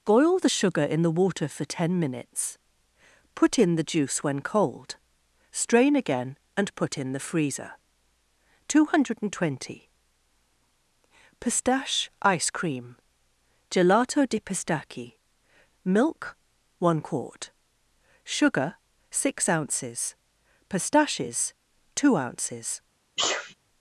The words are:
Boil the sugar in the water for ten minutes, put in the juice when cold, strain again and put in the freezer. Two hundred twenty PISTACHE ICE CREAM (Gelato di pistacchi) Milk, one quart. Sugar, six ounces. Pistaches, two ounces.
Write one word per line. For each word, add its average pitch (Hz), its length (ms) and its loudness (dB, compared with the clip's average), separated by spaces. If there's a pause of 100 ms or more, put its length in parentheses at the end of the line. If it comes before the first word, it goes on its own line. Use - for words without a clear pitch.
Boil 311 360 4
the 302 100 2
sugar 170 380 2
in 156 180 0
the 170 80 4
water 170 380 0
for - 160 -8
ten 180 340 -2
minutes, - 580 -6 (760)
put - 240 2
in 175 160 4
the 160 80 0
juice 147 400 -2
when 143 160 -2
cold, 151 560 -2 (560)
strain 269 460 4
again 131 400 -2 (180)
and 202 220 -2
put - 200 -4
in 131 140 -6
the 135 80 -6
freezer. 143 540 -4 (960)
Two 302 160 6
hundred 294 340 2 (140)
twenty - 580 -6 (1500)
PISTACHE - 720 -2 (100)
ICE 190 300 0
CREAM 123 460 -8 (760)
(Gelato 226 580 4
di 220 100 -2
pistacchi) - 760 -6 (720)
Milk, 214 540 0 (400)
one 170 240 2
quart. - 520 -10 (760)
Sugar, 180 500 0 (360)
six - 360 -2
ounces. 143 680 -4 (520)
Pistaches, 180 840 0 (420)
two 269 220 4
ounces. 123 640 -6 (1000)